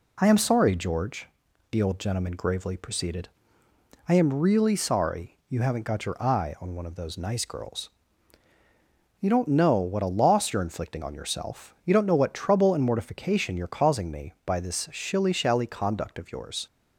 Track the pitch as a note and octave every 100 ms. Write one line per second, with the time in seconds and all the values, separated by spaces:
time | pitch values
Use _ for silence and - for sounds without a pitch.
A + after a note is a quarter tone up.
0 | _ - G3+ G#3+ - A#3+ C#3+ F2+ F2+ E2
1 | G2+ - - _ _ _ _ A2+ G2 F#2+
2 | G#2 F#2 F2+ F2 F#2+ F#2 F#2+ F#2 - -
3 | F2 F2 - _ _ _ _ _ _ _
4 | - F3 D#3+ C3+ F3 A3 A3 G#3 - A2
5 | E2 F2 F2 _ _ B2 C3 A#2+ A2 G#2+
6 | - - B2 A#2+ D#2 - F2+ F2 E2+ E2
7 | E2 F2+ F2+ A#2+ - - - - - _
8 | _ _ _ _ _ _ _ _ _ _
9 | _ _ G3 A#3+ A#3 C#3+ E3+ A2 F2+ G2+
10 | F#2+ F#2+ C#3+ G#3 - G#2+ E2+ - E2 D#2+
11 | C#2+ D2 - - - - - _ - G3+
12 | G3+ D#3+ B2+ - - G3 F#3+ E3 B2 A2+
13 | - - - G3+ - F2+ F2+ - D3 B2+
14 | E2+ D2 D#2 _ - F2+ F2+ - - -
15 | - G3 F#3+ F3+ B2+ A#2+ A#2+ - G2+ G#2+
16 | - - F2 A#1+ - - - _ _